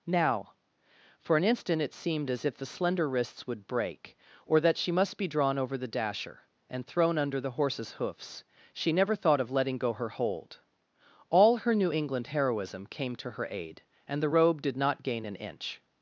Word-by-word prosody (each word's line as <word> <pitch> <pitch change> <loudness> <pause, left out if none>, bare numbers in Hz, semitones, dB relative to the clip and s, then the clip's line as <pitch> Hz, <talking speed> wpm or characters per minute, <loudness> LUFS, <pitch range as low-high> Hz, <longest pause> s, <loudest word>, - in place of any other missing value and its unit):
"Now!" 175 -1 +1 0.6
For 160 - +3
an 155 - +2
instant 195 -6 +2
it 150 -4 -2
seemed 150 -5 -2
as 125 - -3
if 145 -5 -1
the 135 - -7
slender 175 +4 0
wrists 125 -3 -3
would 115 -6 -7
break, - - -4 0.3
or 155 - +6
that 165 +1 +4
she 175 - -1
must 185 +2 +2
be 195 - -2
drawn 140 -3 +1
over 135 +1 -2
the 130 0 -6
dasher 110 -2 -4 0.3
and 125 0 -7
thrown 165 0 +2
under 140 -2 0
the 135 0 -4
horse's 125 -4 -2
hoofs. - - -7 0.3
She 165 - 0
never 195 +6 +3
thought 155 -8 +4
of 130 - -5
letting 135 -1 +1
go 125 -2 0
her 115 +1 -5
hold. - - -4 0.7
All 210 +8 +8
her 235 0 +2
New 190 -5 +3
England 145 -4 -2
heroism 110 -10 -1
came 130 -1 -5
to - - -8
her - - -4
aid, 80 -1 -9 0.3
and 145 +1 -3
the 155 - +2
robe 165 -1 +5
did 135 -3 -2
not 140 0 +1
gain 115 -4 -3
an 105 - -7
inch. - - -8
140 Hz, 200 wpm, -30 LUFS, 125-165 Hz, 0.7 s, All